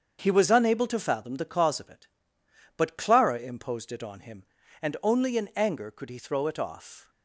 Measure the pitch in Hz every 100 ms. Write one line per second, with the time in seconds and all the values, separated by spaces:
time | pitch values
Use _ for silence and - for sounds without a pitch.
0 | _ - 190 190 170 233 226 220 240 226
1 | - 113 120 135 160 175 160 135 - -
2 | _ _ _ _ _ _ _ - 160 -
3 | - 240 202 120 123 123 - 117 - 120
4 | 113 98 - 104 - _ _ - 156 147
5 | 208 247 254 233 202 - 214 147 107 -
6 | 120 123 - 139 151 151 95 - - -
7 | _ _